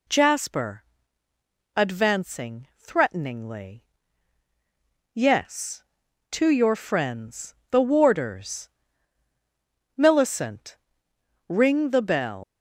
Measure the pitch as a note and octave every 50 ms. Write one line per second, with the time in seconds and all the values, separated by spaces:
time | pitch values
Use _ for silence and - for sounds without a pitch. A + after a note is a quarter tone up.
0 | _ _ - D4 C#4+ D4 D4 C#4 - - - D3+ B2 G#2+ G2+ G#2 _ _ _ _
1 | _ _ _ _ _ _ _ _ _ _ _ _ _ _ _ G#3+ G#3 F#3+ F#3 F3+
2 | A3 G#3+ G#3 G3 F3+ - - - B2 A#2 A2+ A2+ B2+ _ _ _ _ - - E4+
3 | D4+ - - F3+ D3 C3 A#2+ A#2 A2+ A2 A#2 G#2+ G2 F#2+ G#2 A#2 _ _ _ _
4 | _ _ _ _ _ _ _ _ _ _ _ _ _ _ _ _ _ _ _ _
5 | _ _ _ A3+ A#3+ C#4 C4 C#3+ - _ - - - - - - _ _ _ _
6 | _ _ _ _ _ _ - - D#4+ D#4+ D4 B3 A#3 A3 A3 - - - G#3+ F3
7 | D3 B2+ A#2+ A2+ A2 A2 - - - - _ _ _ _ - B3+ C4 A#3+ C#4+ D4+
8 | D4+ C#4 G#3+ E3 C3 A2+ F#2+ F#2+ G2+ - - - - _ _ _ _ _ _ _
9 | _ _ _ _ _ _ _ _ _ _ _ _ _ _ _ _ _ _ _ -
10 | C#4 D#4 D#4+ D4 C4 - - - C#3 A2+ G#2 G2+ _ - - _ _ _ _ _
11 | _ _ _ _ _ _ _ _ _ _ E3+ G3+ B3+ C4+ C#4 D4 D4+ C#4 B3 C4
12 | A3 F#3 E3+ C#3+ B2+ A2+ G#2 F#2+ F#2+ _ _ _